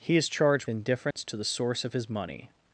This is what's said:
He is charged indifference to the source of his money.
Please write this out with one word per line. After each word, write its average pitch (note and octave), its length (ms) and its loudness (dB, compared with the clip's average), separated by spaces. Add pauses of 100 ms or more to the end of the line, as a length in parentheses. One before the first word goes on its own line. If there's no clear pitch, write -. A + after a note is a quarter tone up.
He E3 140 4
is D3+ 100 4
charged C#3+ 400 4
indifference B2 580 -2
to - 120 -8
the G#2 80 -6
source B2 400 -2
of B2 80 -4
his A#2 160 -2
money. F#2+ 400 -6 (240)